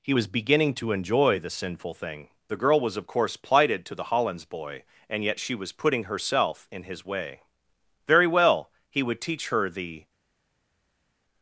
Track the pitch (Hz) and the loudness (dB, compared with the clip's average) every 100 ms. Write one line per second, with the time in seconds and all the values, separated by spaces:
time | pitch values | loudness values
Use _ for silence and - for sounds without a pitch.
0 | - 131 101 135 113 147 151 123 113 101 | 2 0 2 -4 2 4 4 0 -2 -2
1 | 90 120 139 95 82 - 92 85 87 82 | 2 4 4 2 -2 -6 -6 -6 -10 -8
2 | 85 76 73 _ _ 98 127 151 120 101 | -8 -10 -14 _ _ -2 2 2 2 -4
3 | - 120 107 - - 135 151 98 - 98 | -4 -2 -2 -4 2 4 4 0 -6 -10
4 | 85 120 113 87 - 87 73 67 _ _ | -2 0 0 -4 -10 -10 -10 -12 _ _
5 | _ 107 104 - - 120 92 - 156 127 | _ -4 -2 -4 -6 -6 -6 -2 0 0
6 | 101 101 - 135 92 76 _ 98 87 87 | -2 -6 -2 0 0 -2 _ -14 -12 -12
7 | 92 98 78 67 _ _ _ _ _ _ | -6 -6 -6 -12 _ _ _ _ _ _
8 | - 160 175 175 170 87 - _ _ 139 | 4 4 6 4 6 4 -2 _ _ -2
9 | 123 113 - 160 - 117 95 90 87 78 | -2 -2 -4 -6 -2 0 0 -4 -8 -10
10 | _ _ _ _ _ _ _ _ _ _ | _ _ _ _ _ _ _ _ _ _
11 | _ _ _ _ | _ _ _ _